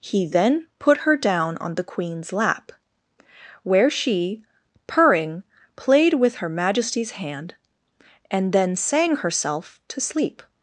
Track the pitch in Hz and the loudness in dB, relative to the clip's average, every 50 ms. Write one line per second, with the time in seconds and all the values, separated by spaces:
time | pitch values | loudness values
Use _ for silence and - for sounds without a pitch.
0 | - - - 196 180 151 - 175 190 240 285 330 320 _ _ _ - 294 294 285 | -8 -2 -2 -2 0 2 2 2 2 4 2 0 -4 _ _ _ 2 2 2 4
1 | - 311 302 294 285 202 185 170 165 165 165 - - 170 165 175 180 - - - | 4 0 2 2 2 0 0 0 -2 -2 -4 -6 -8 -6 -6 -6 -6 -6 -6 -6
2 | 175 170 165 165 160 - 185 202 226 180 - - _ - - _ _ _ _ _ | -6 -6 -6 -8 -10 -6 -4 0 0 0 0 -2 _ -20 -20 _ _ _ _ _
3 | _ _ _ _ _ _ - - - - - - _ 190 190 190 226 294 - - | _ _ _ _ _ _ -20 -20 -20 -20 -20 -12 _ 2 4 4 4 2 0 -2
4 | - 277 208 175 175 180 208 220 _ _ _ _ _ _ _ _ _ - - 320 | -2 -2 0 0 -2 -4 -6 -8 _ _ _ _ _ _ _ _ _ -2 2 4
5 | 330 302 196 160 160 156 160 175 - _ _ _ _ _ _ - - - 269 294 | 6 6 4 2 0 -4 -8 -10 -12 _ _ _ _ _ _ -6 2 4 4 6
6 | 320 339 330 262 247 240 240 - 202 165 160 170 175 190 202 247 226 - - 240 | 6 4 4 4 2 0 0 -2 -6 -6 -4 -2 -2 0 0 0 -2 -2 -4 -4
7 | 226 220 - - 190 147 143 139 160 180 - _ _ _ _ _ _ _ _ _ | -6 -6 -8 -10 -10 -8 -8 -10 -12 -14 -16 _ _ _ _ _ _ _ _ _
8 | _ _ _ _ _ _ - 190 190 190 180 196 190 180 185 185 - - 285 302 | _ _ _ _ _ _ -2 -2 0 2 2 2 2 2 -2 -4 -4 -2 0 0
9 | 339 339 311 - - 170 - - - 151 147 156 - - - _ _ _ - 269 | 2 2 0 0 -2 -4 -4 -2 -2 -2 -4 -4 -8 -12 -20 _ _ _ -8 -8
10 | - - - 311 269 - - - - _ _ _ | -8 -4 -2 -2 -2 -2 -4 -12 -20 _ _ _